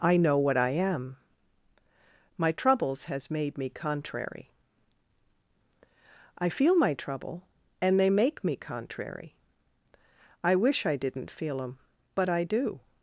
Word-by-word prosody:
I 175 +1 +6
know 155 -5 +5
what 140 -1 +3
I 125 0 +3
am. 145 -6 -1 1.2
My 165 -1 +3
troubles 160 - +2
has 135 -1 -6
made 150 -2 -3
me 135 -1 -3
contrary. 150 +1 -6 1.9
I 175 0 +1
feel 300 - +4
my 265 - +5
trouble, 140 +7 -8 0.4
and 185 +1 +4
they 190 0 +5
make 220 +10 +2
me - - +1
contrary. - - -9 1.1
I 180 +2 +5
wish 240 +3 +3
I 155 - +2
didn't 130 -1 -5
feel 145 -5 -5
'em, 130 0 -8 0.4
but 185 -1 +1
I 170 0 +1
do. 220 +9 -1
160 Hz, 135 wpm, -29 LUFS, 135-190 Hz, 1.9 s, I